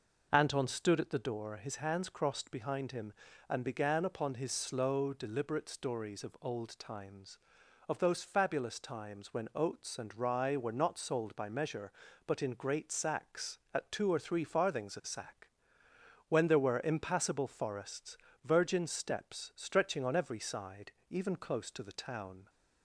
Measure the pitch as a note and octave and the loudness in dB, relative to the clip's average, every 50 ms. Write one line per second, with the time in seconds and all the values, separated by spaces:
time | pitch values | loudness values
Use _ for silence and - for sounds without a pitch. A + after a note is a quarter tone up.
0 | _ _ _ _ _ _ - D3 D3+ C#3 C#3+ C#3 C3+ B2 - - _ F3+ E3+ D#3 | _ _ _ _ _ _ 6 6 6 6 4 2 2 0 -2 2 _ 4 4 4
1 | - - - C3 - C3 A2 G#2+ G#2+ G#2+ G#2+ G#2 G2+ - - - D3 D#3 D#3+ F3 | 4 -2 -2 -2 -2 -2 -4 -2 -4 -6 -8 -6 -8 -8 -8 -4 -2 -2 -2 -2
2 | F#3 F3 - - D#3+ C#3+ - - - - - B2+ G#2 C#3 C#3 C3+ C#3 B2 - A#2+ | -4 -6 -2 0 0 0 0 -2 -8 -8 -8 -6 -4 -2 -2 -2 -4 -4 -6 -6
3 | G#2+ G#2+ - - - - - - - _ - B2+ A#2+ C3 A#2+ - C#3+ C#3+ D#3 D#3+ | -6 -8 -12 -16 -20 -20 -20 -20 -6 _ -2 -2 0 -2 0 2 2 4 4 2
4 | F3+ F#3 - - D3+ C#3 B2+ A#2 C3+ B2 - - - - C#3 B2+ C3 C3+ C#3 C#3 | 2 0 -2 -2 -2 -2 0 -4 -4 -4 -2 -4 -4 -2 0 2 2 2 2 2
5 | C#3 C#3 C3+ C3+ C3 G#2 A2 C3+ C#3+ - D#3 D3+ - - - - - C3+ A#2+ A2+ | 0 0 -2 -6 -8 -4 -2 -4 -2 -2 -2 -4 -4 -6 -12 -6 -4 -4 -2 -2
6 | A2 G#2+ G#2 G2 - A2+ - - - C3 A#2+ A#2+ A#2 A2 - _ - - A2+ G2+ | -4 -6 -8 -8 -10 -12 -12 -6 -6 -4 -4 -4 -4 -8 -10 _ -12 -10 -10 -10
7 | G2 G2 G2 G2 F#2+ - - _ _ _ - - - - - _ - - D#3 - | -10 -12 -16 -16 -18 -18 -20 _ _ _ -20 -20 -20 -20 -20 _ -4 -4 0 4
8 | F#3 F3 F3 - - - - G3+ G3 F#3 - C#3+ B2 A2+ - - - - C3 A2 | 4 2 2 2 -4 -2 2 2 2 2 2 -2 -2 -4 -6 -10 -10 -10 -10 -8
9 | G#2+ G#2 G#2 G2+ G#2 - - A#2+ A2+ - _ D3+ D3+ F3+ - - - - - - | -8 -10 -10 -12 -12 -6 -4 -4 -4 -2 _ 2 2 2 0 -4 -10 -10 -8 -8
10 | A#2 G#2 G2 A2 B2 B2 B2 B2 C3 C3+ C#3+ C#3 A#2+ A#2 A2 B2+ D#3 - - - | -8 -8 -4 -2 0 2 2 2 2 2 0 0 0 -2 2 2 2 2 2 -2
11 | - - D#3 B2 A2 G#2 - - G#2+ G#2 G#2+ C3+ D#3 - - A2 G2+ F#2+ _ - | -4 -2 -2 -2 -2 -4 -6 -8 -6 -4 -2 -2 -2 -2 -4 -8 -10 -10 _ -20
12 | - - - - _ - D#3 - D3+ C3 A#2+ - - C3+ C#3+ D#3 - - - - | -20 -20 -20 -14 _ -2 0 0 0 -2 -2 -2 0 0 0 0 -2 -4 -6 -2
13 | - D#3+ D3+ - - _ - - - - - _ _ _ - C#3 - _ - - | 0 0 -2 -2 -4 _ -12 -10 -10 -10 -10 _ _ _ -2 -2 -2 _ -4 0
14 | G#3+ G3 F3 D3 - - F3 E3+ D3+ - - D#3+ F3+ G3 D3+ A#2+ G#2 G2 - G#2 | 2 2 2 2 0 0 -2 -2 -2 2 2 4 4 4 2 0 -4 -4 -10 -10
15 | - - - - F#2+ - - _ - _ _ _ _ _ _ _ - - - - | -8 -8 -8 -8 -8 -12 -18 _ -20 _ _ _ _ _ _ _ -20 -20 -20 -20
16 | - - - - _ _ D#3+ D#3+ E3 E3 D#3+ D3 C3+ C3 A#2+ B2 - D#3+ D#3 D#3 | -20 -20 -20 -20 _ _ 6 6 8 8 8 8 8 6 4 4 2 2 0 0
17 | - - F3+ F3 - - D#3+ D3 C3+ A#2+ - - C3+ A2 G2+ G2+ F#2+ - - - | 2 0 0 2 2 0 0 -2 -2 -4 -2 -2 -2 -2 -2 -4 -8 -10 -12 -14
18 | _ - - - _ - - _ - - D#3+ E3+ F3+ F3 F#3+ F3+ E3+ D3+ - - | _ -16 -16 -16 _ -20 -20 _ 2 6 6 6 6 6 2 0 0 0 -4 -6
19 | - - C3 - - _ - - - - _ - - - - F#3+ F#3+ - - D3+ | -2 -2 -2 -4 -4 _ -12 -12 -12 -12 _ -12 -12 2 4 4 4 4 -2 0
20 | C3 B2+ C3 - B2+ - A#2+ G#2+ - - - A2 G2 F#2 F#2+ G2+ G#2 - _ _ | 0 2 2 2 0 0 -6 -6 -6 -6 -4 -6 -6 -8 -12 -12 -14 -16 _ _
21 | _ _ - F3+ F#3 G3+ F3+ - - - D3 A2+ - - _ - A2 G2+ - - | _ _ -4 -2 0 0 -2 -2 -2 -2 -2 -2 -2 -6 _ -10 -10 -8 -10 -10
22 | - - B2+ A2 G2 F#2+ F#2+ F#2+ G2 - _ _ _ _ _ _ | -8 -6 -6 -6 -6 -8 -10 -14 -18 -20 _ _ _ _ _ _